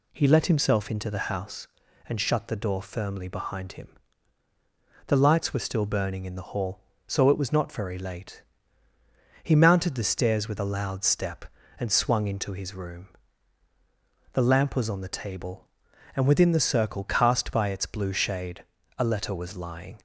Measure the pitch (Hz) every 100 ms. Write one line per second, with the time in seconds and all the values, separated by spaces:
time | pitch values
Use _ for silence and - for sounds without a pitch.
0 | _ - 139 156 - 151 - 110 - 110
1 | 107 101 - 95 98 - - _ _ _
2 | - 110 - 117 - 104 107 95 - -
3 | 101 98 92 92 - 95 92 - 98 -
4 | _ _ _ _ _ _ _ _ _ -
5 | - 139 139 165 - 127 - 113 104 104
6 | 95 95 92 92 - 104 95 92 _ _
7 | - - 135 143 143 151 151 - 92 92
8 | 92 90 - - _ _ _ _ _ _
9 | _ _ _ - - 151 165 175 170 127
10 | 107 - 117 110 107 110 101 101 101 98
11 | - - 90 87 - - - - 117 -
12 | - 113 104 98 - 92 92 95 87 87
13 | 90 - _ _ _ _ _ _ _ _
14 | _ _ _ - 123 135 139 131 110 98
15 | 92 - 101 95 92 95 _ _ _ _
16 | - - 131 143 175 165 - 120 110 101
17 | 98 - 120 123 - 117 101 98 - 107
18 | 98 95 - 92 90 87 - _ _ -
19 | 120 104 - 90 87 92 85 82 92 -